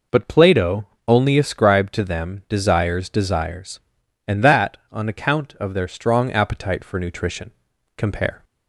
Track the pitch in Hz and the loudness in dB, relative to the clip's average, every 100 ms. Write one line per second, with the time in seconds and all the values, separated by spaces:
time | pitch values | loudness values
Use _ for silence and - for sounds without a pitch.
0 | _ 120 - - 175 143 87 101 107 _ | _ -2 0 4 6 6 2 -4 -8 _
1 | - 120 135 139 139 - 104 98 101 - | 2 2 4 2 0 2 4 4 2 -4
2 | 90 85 85 95 _ 101 98 85 87 87 | -4 -4 -6 -10 _ -2 2 2 0 -4
3 | 92 107 98 87 82 87 95 - _ _ | -4 -4 -2 -2 -4 -10 -16 -20 _ _
4 | _ _ - 101 127 139 101 - _ 110 | _ _ -6 2 4 4 0 -8 _ -8
5 | 107 - - 151 143 _ 101 95 90 - | -8 -6 -4 -4 -6 _ -6 -4 -6 -4
6 | 117 117 127 104 104 - 98 90 - 95 | -2 0 0 -2 -2 -4 -6 -6 -6 -8
7 | 87 - 87 - - _ _ _ _ - | -8 -6 -8 -8 -16 _ _ _ _ -6
8 | 107 - - - _ _ | -6 -4 -6 -8 _ _